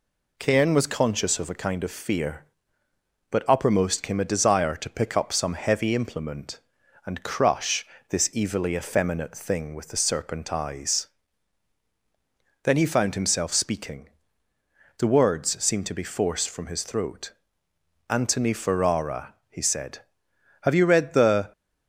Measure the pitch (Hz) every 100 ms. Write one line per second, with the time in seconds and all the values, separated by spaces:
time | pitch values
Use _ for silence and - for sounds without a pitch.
0 | _ _ _ _ - 135 151 151 139 -
1 | 123 107 95 - 85 90 98 92 90 -
2 | - 95 73 73 _ _ _ _ _ _
3 | _ _ _ 113 - 131 131 98 92 -
4 | - 101 95 104 113 98 80 80 - -
5 | 113 101 - - 92 87 - 107 113 120
6 | 120 80 78 73 69 - _ _ _ _
7 | - 90 - - 123 - - - - -
8 | _ 92 - 117 101 98 90 85 - 104
9 | 90 82 76 - - 90 78 76 - -
10 | - 80 - 80 80 80 73 69 69 -
11 | - _ _ _ _ _ _ _ _ _
12 | _ _ _ _ _ _ - 139 160 131
13 | 101 98 95 - 82 - - 104 - 69
14 | 67 _ _ _ _ _ _ _ _ -
15 | 117 135 117 82 - - - 107 92 90
16 | 87 - 92 85 - - 80 85 - 113
17 | 82 - - _ _ _ _ _ _ _
18 | _ 120 123 - 117 107 - 92 90 82
19 | 76 64 - _ _ - - 76 67 -
20 | _ _ _ _ _ _ 147 170 175 170
21 | 143 139 113 104 101 _ _ _